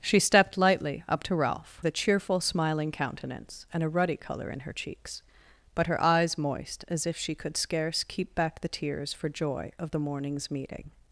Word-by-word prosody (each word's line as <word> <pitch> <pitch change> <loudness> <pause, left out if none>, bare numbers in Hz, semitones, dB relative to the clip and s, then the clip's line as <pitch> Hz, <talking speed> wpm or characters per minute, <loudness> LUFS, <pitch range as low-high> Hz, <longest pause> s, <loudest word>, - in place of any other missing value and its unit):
She 205 - +6
stepped 195 0 +7
lightly 185 -6 +4
up 160 0 0
to 185 - -1
Ralph 150 +2 -2
a 165 - +3
cheerful 190 +2 +2
smiling 155 -3 +1
countenance - - -7
and 170 -1 -1
a 160 - +1
ruddy 175 -1 +2
colour - - -8
in - - -8
her - - -10
cheeks, - - -8 0.5
but 170 0 +2
her 165 - 0
eyes 165 0 +5
moist 145 -4 -4
as 170 -2 -1
if 170 -1 -2
she 160 - -3
could 155 +1 -6
scarce 160 -1 +1
keep 185 - -6
back 165 -2 -1
the 170 - -4
tears 145 -3 -4
for - - -4
joy 145 -3 -4
of 165 -4 -7
the 160 - -1
morning's 145 -1 -4
meeting. 140 -2 -8
160 Hz, 195 wpm, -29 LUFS, 150-170 Hz, 0.5 s, stepped